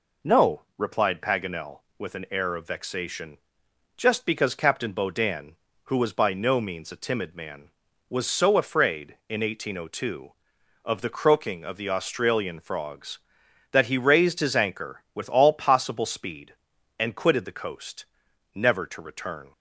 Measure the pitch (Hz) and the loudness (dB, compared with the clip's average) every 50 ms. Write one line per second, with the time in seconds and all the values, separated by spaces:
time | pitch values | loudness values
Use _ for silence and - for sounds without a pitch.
0 | _ _ _ _ _ 147 214 254 160 95 76 - _ _ _ - 104 101 - - | _ _ _ _ _ 4 6 6 6 4 2 -4 _ _ _ -6 -6 -4 2 2
1 | 107 95 90 82 - 110 101 92 98 92 87 85 76 71 69 - _ _ _ _ | 2 2 2 -2 -2 -2 0 0 -2 -6 -6 -6 -8 -10 -14 -20 _ _ _ _
2 | 104 92 - 95 92 _ 98 95 95 90 87 85 82 - 87 82 - - - 92 | -10 -8 -8 -10 -10 _ -4 -2 -2 -2 -4 -6 -6 -8 -10 -8 -8 -8 -6 -6
3 | 87 85 - - 82 78 73 _ _ _ _ _ _ _ _ _ _ _ _ - | -6 -6 -8 -10 -12 -12 -14 _ _ _ _ _ _ _ _ _ _ _ _ 2
4 | - 247 226 - _ - 160 - 147 127 - - - 143 135 - 123 110 92 104 | 2 2 2 4 _ -4 0 2 0 0 0 2 2 2 2 2 -4 -6 -2 -2
5 | 98 95 87 117 113 104 87 76 71 73 80 _ _ _ _ _ _ - 135 127 | -2 -2 0 0 0 0 -2 -4 -10 -16 -20 _ _ _ _ _ _ -4 0 0
6 | 120 110 - - 110 101 95 95 104 127 135 123 107 98 87 82 80 - - - | 0 0 2 2 2 2 2 0 0 0 0 0 -2 -4 -8 -10 -12 -14 -14 -12
7 | - - 131 117 92 80 85 87 80 76 71 71 71 78 _ _ _ _ _ _ | -6 -6 -4 -4 -4 -8 -10 -14 -14 -14 -14 -18 -20 _ _ _ _ _ _ _
8 | _ _ 120 127 120 - - - 180 196 214 185 - - - 156 143 104 82 76 | _ _ -4 -4 -2 -2 0 2 4 4 4 4 2 2 0 2 2 2 0 -4
9 | 73 73 - _ _ _ 110 107 110 110 110 - - 107 98 90 82 80 - - | -12 -16 -20 _ _ _ -4 -2 -2 -2 -4 -6 -8 -8 -6 -8 -8 -10 -8 -6
10 | 131 117 87 71 65 - _ _ _ _ _ _ _ _ _ _ _ - 113 98 | -6 -6 -6 -8 -12 -18 _ _ _ _ _ _ _ _ _ _ _ -4 -4 -2
11 | 110 117 - - - 156 151 147 - 117 95 85 80 85 95 92 104 95 95 95 | -4 -8 -8 2 6 6 6 6 2 -8 -8 -8 -10 -12 -10 -6 -4 -2 -2 -2
12 | - - - - 120 117 117 110 101 92 82 78 _ - 98 82 76 73 71 69 | -4 -6 -4 0 2 2 2 2 -2 -4 -8 -10 _ -6 -6 -6 -4 -8 -12 -14
13 | - - - - _ _ _ _ _ _ _ _ _ _ - 135 127 113 131 131 | -14 -16 -16 -16 _ _ _ _ _ _ _ _ _ _ 2 2 4 4 -2 2
14 | 120 139 147 165 180 175 170 - 156 135 120 123 107 95 85 - 78 69 65 - | 6 6 6 6 6 2 0 -2 -2 0 2 2 0 0 -2 -8 -12 -12 -12 -16
15 | _ _ _ 107 - - - 127 139 151 151 - - - 131 127 - - 120 117 | _ _ _ -10 -8 0 6 8 8 8 6 4 4 4 4 4 4 -4 -4 -4
16 | 113 - - - - 95 80 73 71 - - _ _ _ _ _ _ _ _ - | -4 -4 -4 -8 -8 -10 -10 -10 -16 -20 -20 _ _ _ _ _ _ _ _ -4
17 | 113 117 110 - - 170 151 123 92 95 - - - 87 71 - - - - - | -4 -4 -4 2 2 4 4 4 -2 -6 -12 -8 -8 -8 -8 -8 -14 -16 -16 -16
18 | - _ _ _ _ _ _ _ _ _ _ 98 110 123 107 92 85 - - - | -20 _ _ _ _ _ _ _ _ _ _ 2 2 2 2 2 -4 -8 -10 -14
19 | 80 78 - - - 95 82 76 69 69 69 _ | -14 -14 -14 -10 -8 -8 -8 -8 -12 -20 _ _